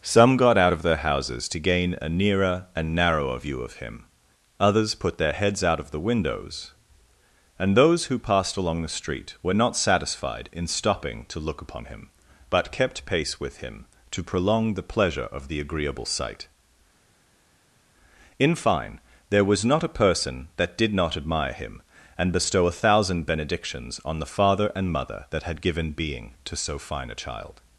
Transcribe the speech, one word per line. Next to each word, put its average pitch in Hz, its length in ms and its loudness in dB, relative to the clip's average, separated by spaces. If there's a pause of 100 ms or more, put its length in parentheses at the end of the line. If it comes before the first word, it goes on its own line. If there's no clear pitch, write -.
Some 120 340 6
got 123 220 6
out 90 160 6
of 80 100 -2
their 80 220 2
houses 69 460 -2
to 82 100 -6
gain 90 420 0
a 76 80 -6
nearer 92 640 0
and 80 220 -4
narrower 78 420 2
view 65 240 -6
of 58 160 -10
him; 57 280 -14 (520)
others 104 380 2
put 85 220 -4
their 76 160 0
heads 101 280 -2
out 82 200 2
of 69 100 -12
the 78 80 -6
windows, 85 760 -4 (840)
and 98 160 2
those 160 300 6
who 127 120 -2
passed 98 380 0
along 85 260 -2
the 80 80 -6
street - 540 -8
were 90 100 0
not 113 220 2
satisfied 71 760 -2
in 85 160 -6
stopping 67 580 -2
to - 140 -10
look 78 200 -6
upon 60 240 -12
him, - 260 -18 (380)
but 92 220 2
kept - 340 -2
pace - 360 -4
with 67 160 -8
him, 53 300 -14 (240)
to 92 120 -8
prolong 104 520 0
the 90 140 -8
pleasure 73 380 0
of 69 220 -10
the 73 100 -4
agreeable 71 460 -4
sight: - 420 -8 (1900)
in 151 160 4
fine, 64 460 0 (300)
there 101 160 6
was 98 180 4
not 151 200 4
a - 140 -6
person 67 600 2
that 87 180 0
did 110 180 2
not 87 220 2
admire 76 380 -2
him, 52 280 -12 (360)
and 90 160 2
bestow 90 340 2
a 85 100 0
thousand 95 480 2
benedictions 78 800 -6
on 78 160 -4
the 73 60 -4
father 101 500 2
and 95 160 0
mother 65 380 -6
that 78 140 -4
had 80 180 -8
given 80 320 -2
being 65 400 -8 (100)
to - 140 -10
so 73 200 -6
fine 67 320 -8
a 57 60 -12
child. - 460 -12 (180)